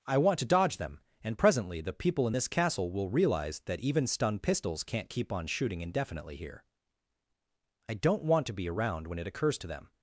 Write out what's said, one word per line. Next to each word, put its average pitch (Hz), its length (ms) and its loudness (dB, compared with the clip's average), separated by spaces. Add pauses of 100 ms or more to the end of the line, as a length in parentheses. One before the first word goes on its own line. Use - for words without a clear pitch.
I 135 100 4
want 165 220 4
to 135 60 -2
dodge 180 320 4
them. 73 240 -8 (220)
And 113 140 -4
presently 101 440 4
the 85 120 -4
people 165 340 2
in 113 60 2
this 123 160 0
castle 98 460 0
will 98 160 0
realize 92 560 0
that 90 160 -4
even 139 260 0
stun 107 320 0
pistols 92 460 -2
can't - 240 -6
keep 120 240 -4
on 85 140 -2
shooting 90 340 -2
indefinitely 82 560 -6
here. 76 260 -12 (1300)
I 113 60 -6
don't 151 280 0
want 156 240 4
to 113 60 -6
be 92 160 -2
around 85 400 -2
when 85 100 -4
it 85 80 -4
occurs 151 320 0
to - 80 -10
them." 73 220 -10 (140)